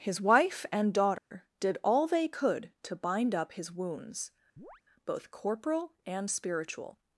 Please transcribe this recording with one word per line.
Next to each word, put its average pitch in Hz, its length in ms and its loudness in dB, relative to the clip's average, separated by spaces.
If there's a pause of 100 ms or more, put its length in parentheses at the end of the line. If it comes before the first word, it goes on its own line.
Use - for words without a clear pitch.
His 180 180 -2
wife 240 520 6
and 208 240 2
daughter 196 480 0 (160)
did 190 240 2
all 269 240 4
they 330 200 2
could 247 440 -2 (100)
to - 140 -8
bind 208 400 0
up 160 180 -2
his 170 180 -8
wounds, 175 600 -8 (760)
both - 260 -6
corporal 311 640 -2 (120)
and 196 240 -4
spiritual. - 720 -6 (200)